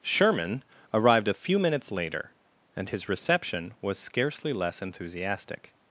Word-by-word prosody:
Sherman 100 +11 +3 0.3
arrived 115 -1 +6
a 100 - +4
few 180 - +1
minutes 155 - +1
later, 85 -5 -4 0.4
and - - -6
his - - -6
reception 85 0 0
was 100 -1 -2
scarcely 145 +3 -1
less 90 -3 -3
enthusiastic. 95 +1 -7
100 Hz, 130 wpm, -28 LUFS, 90-125 Hz, 0.4 s, arrived